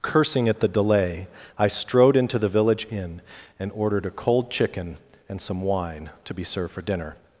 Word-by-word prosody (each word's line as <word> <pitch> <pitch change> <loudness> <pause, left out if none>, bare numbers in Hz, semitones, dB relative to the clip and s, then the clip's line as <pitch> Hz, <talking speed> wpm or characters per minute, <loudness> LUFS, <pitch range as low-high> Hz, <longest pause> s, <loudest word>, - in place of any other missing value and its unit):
Cursing 150 -7 +2
at 110 0 0
the - - +3
delay, 100 -4 +1 0.3
I 105 - +4
strode 125 +6 +5
into 125 -2 +2
the 105 -1 +1
village 110 +2 +2
inn 90 -5 -8 0.4
and 95 +1 -6
ordered 105 -2 -1
a 95 - -5
cold 120 0 0
chicken 90 -8 -3 0.3
and 95 - -8
some 95 0 -4
wine 85 -5 -4 0.2
to - - -8
be - - -8
served - - -5
for - - -9
dinner. 85 -6 -5
105 Hz, 185 wpm, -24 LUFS, 95-115 Hz, 0.4 s, strode